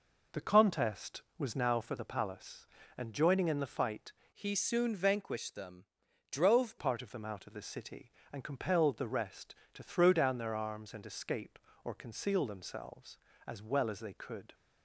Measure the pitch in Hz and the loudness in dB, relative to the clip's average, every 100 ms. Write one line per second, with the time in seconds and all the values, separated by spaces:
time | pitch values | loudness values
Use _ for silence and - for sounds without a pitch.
0 | _ _ _ - - 208 220 156 117 101 | _ _ _ -8 6 8 8 4 0 0
1 | - - _ - 135 131 123 117 - 131 | -12 -14 _ -6 -4 0 2 2 0 -6
2 | 110 127 104 98 - - - - - - | -4 -2 -2 -4 -14 -18 -20 -20 -18 -8
3 | 117 107 160 190 170 143 139 - 120 110 | -8 2 4 4 2 0 -2 0 -2 -2
4 | - _ _ - 202 202 - 233 240 202 | -12 _ _ -6 -2 0 0 2 0 2
5 | 196 202 - 120 - - 92 90 - _ | 2 2 -2 -6 -6 -8 -10 -12 -20 _
6 | _ _ _ 135 180 240 240 - 147 120 | _ _ _ 2 6 6 2 0 0 0
7 | 113 117 107 104 - 107 - 117 - 117 | -4 -8 -6 -8 -8 -10 -8 -8 -10 -14
8 | - _ - 143 - 139 - 180 151 123 | -16 _ -12 -10 -8 -6 0 4 4 2
9 | 120 123 98 - - - _ - - - | -2 -2 -2 -8 -20 -20 _ -18 -6 4
10 | 175 170 135 123 113 110 107 107 107 107 | 6 6 4 2 -2 -2 -2 -4 -10 -10
11 | 104 - - 127 104 - _ _ 127 104 | -10 -10 -4 -4 -6 -18 _ _ -10 -8
12 | 120 - 208 196 123 98 - - 117 - | -10 -4 0 0 0 -4 -8 -10 -10 -14
13 | - - _ _ - 98 107 139 117 101 | -18 -20 _ _ -12 -12 -2 0 0 -2
14 | 107 92 - 110 101 _ _ _ | -8 -10 -10 -10 -12 _ _ _